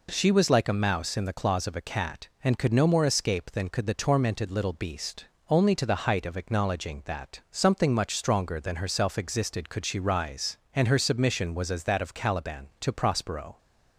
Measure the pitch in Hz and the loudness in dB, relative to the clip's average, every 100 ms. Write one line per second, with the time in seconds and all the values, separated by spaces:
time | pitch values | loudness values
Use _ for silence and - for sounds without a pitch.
0 | - - 190 196 175 123 113 104 101 87 | -6 2 4 6 6 4 4 0 2 0
1 | 80 - 95 - 110 92 90 85 - 107 | -2 -4 -4 -2 0 0 -2 -8 -6 -4
2 | 82 - - _ 127 123 127 117 160 165 | -4 -8 -18 _ -2 0 2 4 4 4
3 | 147 - - 92 - - 95 - 104 107 | 2 0 0 -2 -2 -4 -4 -2 -4 -2
4 | - 139 120 101 98 101 98 82 87 76 | 2 2 2 0 -4 -2 -2 -4 -8 -6
5 | - - - _ _ 160 202 190 113 98 | -10 -12 -20 _ _ 2 4 2 0 0
6 | - 98 87 90 - 107 98 87 85 71 | 2 0 -2 -8 -2 0 0 -2 -6 -10
7 | - 73 67 - _ - 190 196 151 117 | -8 -10 -10 -20 _ 2 2 4 2 2
8 | 101 - - 104 90 80 92 82 92 - | 0 -2 0 0 0 -4 -4 -4 -4 0
9 | 98 - 92 117 104 - 80 - - 101 | 0 -2 -4 -4 -4 -6 -8 -6 -4 -2
10 | 95 92 78 67 - - _ 139 120 131 | 0 0 -2 -6 -8 -8 _ 0 2 2
11 | - 120 127 - 87 82 90 87 - 98 | 2 2 2 2 -2 -2 -2 -2 0 0
12 | - - 117 95 78 73 69 _ - - | -2 -2 -2 -2 -4 -12 -16 _ -4 0
13 | 113 - - 76 - - _ _ _ | 0 0 -6 -8 -10 -18 _ _ _